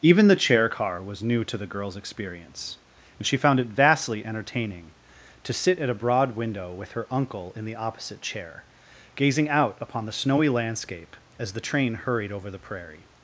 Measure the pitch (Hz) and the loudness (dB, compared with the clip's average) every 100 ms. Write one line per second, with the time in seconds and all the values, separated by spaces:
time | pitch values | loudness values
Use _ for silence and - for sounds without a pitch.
0 | 156 175 208 190 - 117 113 - 104 87 | 8 8 8 8 6 4 4 0 -4 -4
1 | 95 98 110 120 110 107 98 101 101 95 | -8 -6 0 0 -2 -6 -8 -6 -8 -8
2 | - - 98 87 85 - - - _ _ | -12 -10 -10 -10 -16 -14 -14 -16 _ _
3 | - - - 135 147 131 120 107 143 156 | -20 -6 -2 4 4 4 2 4 6 6
4 | - 107 110 110 101 131 113 90 80 - | 0 -6 -6 -8 -6 -4 -4 -8 -16 -20
5 | - - - - - - - 180 139 107 | -20 -20 -20 -14 -8 0 2 2 0 0
6 | 120 123 131 110 113 101 90 90 101 117 | 2 2 2 0 -4 -6 -8 -10 -8 -8
7 | 110 127 131 104 90 110 110 113 113 - | -4 -2 -2 -6 -10 -10 -10 -6 -8 -8
8 | - 98 - 107 85 82 - _ - - | -14 -10 -10 -10 -12 -16 -20 _ -20 -20
9 | - - 139 135 151 147 123 - - 117 | -20 0 2 2 2 2 2 -2 -8 -6
10 | 110 - 139 139 151 120 113 110 - 87 | -6 -4 0 2 2 0 -2 -6 -10 -12
11 | 82 - _ - 110 107 - 147 127 110 | -14 -20 _ -10 -8 -8 -4 0 0 -2
12 | - 120 101 101 98 95 - 98 85 78 | -4 -4 -4 -8 -10 -14 -12 -12 -12 -20
13 | - _ | -20 _